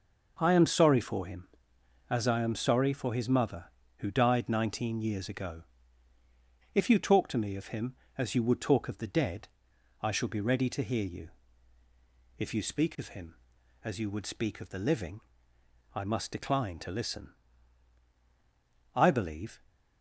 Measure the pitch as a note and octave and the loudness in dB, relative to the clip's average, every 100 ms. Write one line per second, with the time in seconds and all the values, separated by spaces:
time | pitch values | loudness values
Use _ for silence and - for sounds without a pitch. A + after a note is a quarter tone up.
0 | _ _ _ - E3 F3+ E3 - D#3+ C3 | _ _ _ 0 4 6 6 6 6 6
1 | - G2 F2 F2 - _ _ _ _ _ | 2 -6 -6 -10 -14 _ _ _ _ _
2 | _ B2 A#2 A#2 A#2 A2 - A#2+ C#3 C#3 | _ -2 0 0 0 0 2 2 2 0
3 | B2+ A#2 A2+ C3 A2 F2 - _ _ _ | -4 -4 2 2 2 -4 -16 _ _ _
4 | G2+ A#2 B2 B2 A#2 A2 A2 - A#2 A2+ | -2 2 4 4 2 0 0 -2 -4 -2
5 | A2 G2 F#2 G2+ F#2 E2 - _ _ _ | -2 -4 -6 -8 -8 -10 -18 _ _ _
6 | _ _ _ _ _ _ _ G3+ - A3+ | _ _ _ _ _ _ _ -2 4 2
7 | - G3 - B2 G#2 G2 - A2+ B2 - | 6 4 4 -2 -2 -6 -8 -6 -6 -8
8 | _ - B2 B2+ A2+ A#2+ - C3+ - - | _ -6 -2 0 2 0 4 2 2 -8
9 | G#2+ E3 A2+ F#2 - _ _ _ _ _ | -2 -2 -2 -6 -14 _ _ _ _ _
10 | A2 G#2 A2 G#2 G#2 C3 B2+ - G#2 A#2+ | -4 -2 -2 -2 0 0 0 -2 -4 -2
11 | G2 F2 E2 - _ _ - - _ _ | -4 -8 -14 -18 _ _ -20 -20 _ _
12 | _ _ _ - G#2+ A2 - - D#3+ - | _ _ _ -8 -4 -4 -4 -2 -2 -2
13 | - G2+ E2 - _ _ _ _ A#2 G2 | -10 -12 -14 -16 _ _ _ _ -8 -4
14 | G#2 G#2 - - A2 - G#2+ F#2+ A2 D#3+ | -4 -4 -6 -4 -4 -4 -10 -4 0 0
15 | E2+ G#2 _ _ _ _ _ _ _ A2 | -2 -10 _ _ _ _ _ _ _ -8
16 | G2 A2 - - - C#3 G#2+ E2 - G2 | -2 -4 -4 -8 -2 -2 -2 -8 -8 -6
17 | - - - _ _ _ _ _ _ _ | -6 -10 -14 _ _ _ _ _ _ _
18 | _ _ _ _ _ _ _ _ _ B2+ | _ _ _ _ _ _ _ _ _ 4
19 | E3 B2 F2 D#2 G#2 - _ _ _ _ | 4 4 -2 -6 -10 -12 _ _ _ _